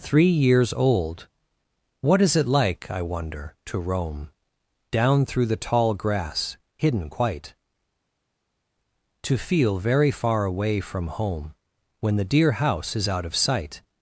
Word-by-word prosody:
Three 165 +5 +5
Years 125 -6 +4
Old 105 -11 0 0.7
What 185 +8 +5
is 175 -6 +4
it 155 -5 +3
like, 125 -9 +1
I 90 -1 -4
wonder, 80 -3 -8
to - - -5
roam 85 -4 -5 0.6
Down 130 +4 +3
through 125 -1 0
the 110 -1 -1
tall 115 0 +1
grass 100 -5 -3 0.2
hidden 110 - -1
quite? - - -4 1.7
To 135 - 0
feel 115 - +1
very 135 +7 +3
far 115 -4 -1
away 100 +2 -2
from 90 -2 -6
home 80 -5 -6 0.4
When 105 -1 0
the 100 -2 -2
dear 155 0 +5
house 145 0 -2
is 105 -2 0
out 90 -2 -3
of 85 - -6
sight? - - 0
110 Hz, 140 wpm, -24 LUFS, 90-130 Hz, 1.7 s, Three